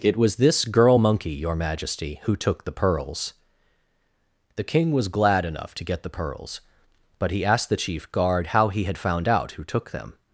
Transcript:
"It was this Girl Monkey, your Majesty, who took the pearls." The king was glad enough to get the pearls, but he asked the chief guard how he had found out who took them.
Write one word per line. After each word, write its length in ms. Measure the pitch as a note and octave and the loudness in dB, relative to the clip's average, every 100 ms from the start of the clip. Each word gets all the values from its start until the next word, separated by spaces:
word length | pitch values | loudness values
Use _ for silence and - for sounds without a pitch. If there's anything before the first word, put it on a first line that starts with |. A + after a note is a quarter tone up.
"It 160 | G#2 G#2+ | 2 2
was 200 | A2+ - | 0 4
this 280 | C#3 - | 2 2
Girl 320 | A2 A2 A#2+ B2+ | 0 6 6 6
Monkey, 380 | A2 G#2+ E2+ | 4 2 -2
your 220 | C#2+ E2 D#2+ | -4 -4 -2
Majesty, 640 | D#2+ D#2+ - - D2+ D2+ | -4 -4 -8 -8 -8 -6
who 120 | - G2+ | -4 0
took 280 | - - | -2 -2
the 80 | - | -8
pearls." 640 | - F#2+ D#2 C2+ D2 - _ _ _ _ _ _ _ _ _ _ _ _ - | -2 0 0 -4 -8 -10 _ _ _ _ _ _ _ _ _ _ _ _ -10
The 80 | |
king 280 | G#2 D#3 E3 | -2 0 2
was 180 | C#3+ G2+ | 0 0
glad 340 | G2+ G#2 F#2+ | 2 4 4
enough 300 | F2 D2+ - | 0 -6 -10
to 100 | - | -12
get 200 | E2 F2 | -6 -6
the 60 | - | -6
pearls, 520 | - D#2 C2 - - _ _ _ _ _ _ | -6 -6 -8 -14 -16 _ _ _ _ _ _
but 140 | F#2 | -4
he 120 | G2 | 0
asked 240 | F#2+ A#2 - | 2 2 2
the 80 | G2+ | -2
chief 340 | - E2 - | -2 -6 -6
guard 380 | G2 F2+ F2+ E2+ | 0 2 0 2
how 220 | A2 A2 | 2 2
he 140 | G2+ | 0
had 140 | F#2+ F2+ | -4 -2
found 300 | G2 E2+ E2+ | -2 0 2
out 240 | G#2+ - | 0 -2
who 120 | - | -10
took 260 | D#2 A#2+ - | -4 -4 -4
them. 260 | C2+ A1 - _ | -12 -12 -18 _